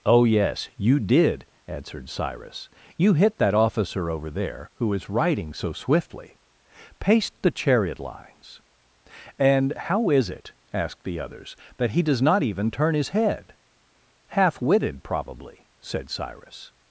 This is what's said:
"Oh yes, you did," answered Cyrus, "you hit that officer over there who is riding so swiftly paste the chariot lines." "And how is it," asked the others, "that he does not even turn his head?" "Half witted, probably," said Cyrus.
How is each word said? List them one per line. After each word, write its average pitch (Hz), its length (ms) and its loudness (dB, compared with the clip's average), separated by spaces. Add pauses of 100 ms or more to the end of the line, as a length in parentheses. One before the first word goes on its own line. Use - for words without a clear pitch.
"Oh 120 180 8
yes, 104 540 2
you 120 220 4
did," 110 460 2 (220)
answered 73 420 -10
Cyrus, 62 600 -8 (280)
"you 190 160 4
hit 190 240 2
that 104 160 4
officer 104 560 0
over 78 220 -4
there 73 440 -6
who 110 180 -2
is 98 160 -4
riding 104 440 -2
so 82 200 -6
swiftly - 640 -4 (640)
paste 214 420 2
the 185 100 2
chariot 101 480 0
lines." - 600 -14 (760)
"And 135 380 4
how 208 340 -2
is 135 200 4
it," - 240 -14 (200)
asked 87 300 -4
the 87 160 -4
others, 60 360 -12 (220)
"that 117 140 0
he 147 100 2
does 147 200 0
not 165 220 2
even 104 280 -2
turn 160 240 0
his 147 140 -2
head?" 208 440 -2 (760)
"Half 190 340 0
witted, 127 420 0
probably," 67 640 -8 (140)
said 67 280 -8
Cyrus. - 640 -12 (180)